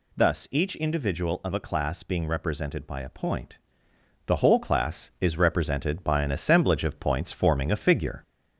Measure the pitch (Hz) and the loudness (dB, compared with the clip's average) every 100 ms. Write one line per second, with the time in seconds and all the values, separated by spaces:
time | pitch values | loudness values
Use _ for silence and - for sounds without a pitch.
0 | _ - 101 - - 143 131 - 156 160 | _ 2 2 2 -2 -2 -2 -2 -4 -2
1 | 117 82 85 85 92 98 - 80 73 - | -2 -2 -2 -2 -2 -4 -2 -2 -2 -6
2 | - 87 80 80 82 76 76 76 71 69 | -4 -2 0 -2 -2 -4 -4 -6 -8 -8
3 | 67 - 170 73 - - _ _ _ _ | -8 -6 -4 -4 -6 -20 _ _ _ _
4 | _ _ - 87 135 226 - 67 65 - | _ _ -2 2 4 4 2 0 0 -6
5 | - _ 90 78 85 90 76 71 73 76 | -10 _ -2 4 2 2 0 -2 -2 -4
6 | - 73 71 69 - 175 117 76 78 - | 0 0 0 0 4 4 4 2 0 -2
7 | - 67 - - 87 71 69 104 - 143 | -2 -2 -2 2 2 2 0 0 2 0
8 | 73 - _ _ _ | -2 -8 _ _ _